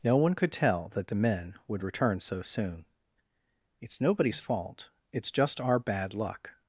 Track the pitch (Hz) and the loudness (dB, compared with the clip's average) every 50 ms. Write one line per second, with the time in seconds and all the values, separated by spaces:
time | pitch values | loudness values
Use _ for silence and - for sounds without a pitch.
0 | - 117 123 139 151 170 180 - 190 160 - - 160 123 92 87 85 95 - 104 | 4 6 6 6 6 4 2 2 0 -2 0 2 2 2 2 2 -4 -4 -4 -4
1 | 95 - - 101 110 117 104 90 87 87 90 - _ - 107 95 95 95 - - | -4 -2 0 2 2 2 2 0 -4 -10 -14 -16 _ -6 -6 -4 -4 -6 0 2
2 | 135 117 98 92 - - - 92 90 - - 120 107 90 85 82 78 _ _ _ | 2 2 2 2 0 -2 -2 -4 -4 -4 -4 -2 -2 -4 -6 -10 -14 _ _ _
3 | _ _ _ _ _ _ _ _ _ _ _ _ _ _ _ _ - - - - | _ _ _ _ _ _ _ _ _ _ _ _ _ _ _ _ -10 -8 -4 0
4 | 131 156 202 202 160 120 104 - - - 123 98 87 95 - - - - _ _ | 2 2 4 4 2 2 2 -2 -4 -4 -4 -4 -4 -10 -14 -16 -20 -20 _ _
5 | _ _ - 131 - - - 131 139 139 - - 127 127 123 123 123 - 101 95 | _ _ -8 -4 -4 0 2 2 2 2 0 -2 2 2 2 2 2 -2 -2 -2
6 | 95 95 98 104 107 95 95 - - - - _ _ | -4 -4 -4 -4 -4 -4 -6 -10 -16 -20 -20 _ _